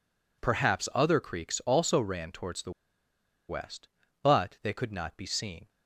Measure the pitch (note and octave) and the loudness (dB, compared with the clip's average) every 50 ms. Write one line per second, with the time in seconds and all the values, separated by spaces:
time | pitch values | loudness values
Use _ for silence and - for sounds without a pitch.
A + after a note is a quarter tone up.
0 | _ _ _ _ _ _ _ _ - B2 A#2 A2 C3 A#2+ G2 - - - - A#2+ | _ _ _ _ _ _ _ _ 0 0 2 4 4 2 2 2 -2 -2 2 2
1 | C#3+ D#3+ E3+ C3 - - - F2 E2 - - - - A#2+ B2+ D#3+ E3+ - - D3+ | 4 4 4 2 0 -2 -8 -8 -4 -6 -6 -4 0 2 2 4 4 4 2 2
2 | A2+ F#2+ F#2 F2 D#2+ E2 - - - F2+ E2+ - - F#2 F2 _ _ _ _ _ | 2 0 -4 -6 -6 -10 -10 -8 -8 -8 -8 -8 -10 -10 -12 _ _ _ _ _
3 | _ _ _ _ _ _ _ _ _ - E2 D2 - - - - - _ _ _ | _ _ _ _ _ _ _ _ _ -8 -6 -6 -6 -8 -14 -18 -18 _ _ _
4 | _ _ _ _ - C#3 C#3+ A2 F2+ - - _ - G#2+ G2+ - C3 A2+ G#2 F2+ | _ _ _ _ 4 6 6 6 4 -2 -10 _ -4 -4 -2 -2 -6 -4 -4 -6
5 | E2 D#2+ _ - F#2 - - - A#2 G#2 E2+ E2+ F#2+ _ _ _ _ | -6 -6 _ -10 -8 -6 -4 -4 -4 -6 -10 -12 -16 _ _ _ _